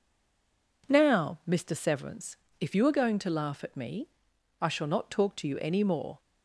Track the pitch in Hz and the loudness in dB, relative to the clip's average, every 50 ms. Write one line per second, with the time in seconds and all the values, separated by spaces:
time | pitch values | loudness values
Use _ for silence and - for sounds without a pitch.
0 | _ _ _ _ _ _ _ _ _ _ _ _ _ _ _ _ _ - 269 285 | _ _ _ _ _ _ _ _ _ _ _ _ _ _ _ _ _ 4 6 6
1 | 311 294 247 185 151 - 175 - _ 165 180 165 - - 165 - - 165 151 139 | 6 6 4 4 2 -2 -8 -10 _ 0 0 0 0 -4 -6 -2 0 0 0 0
2 | 147 143 - - - - - _ _ _ _ _ 175 - - 190 233 302 302 302 | -2 -12 -12 -12 -14 -16 -16 _ _ _ _ _ -6 -2 2 4 4 4 4 2
3 | 254 233 214 196 - 175 165 156 151 147 143 - - - _ 139 123 117 151 202 | 0 0 0 -2 -2 -2 -2 -2 -2 -4 -6 -8 -10 -10 _ -8 -8 -6 -6 -8
4 | 311 _ _ _ _ _ _ _ _ _ _ _ - 160 - - 156 147 170 226 | -10 _ _ _ _ _ _ _ _ _ _ _ -4 -4 -2 -2 -2 -2 -2 -2
5 | - _ - - 202 202 _ - - 147 139 - - 156 175 202 208 196 175 143 | -2 _ 0 0 0 0 _ -6 -6 -6 -4 -4 -4 -2 0 0 2 2 0 -2
6 | - 135 147 - _ _ _ _ | -4 -8 -12 -14 _ _ _ _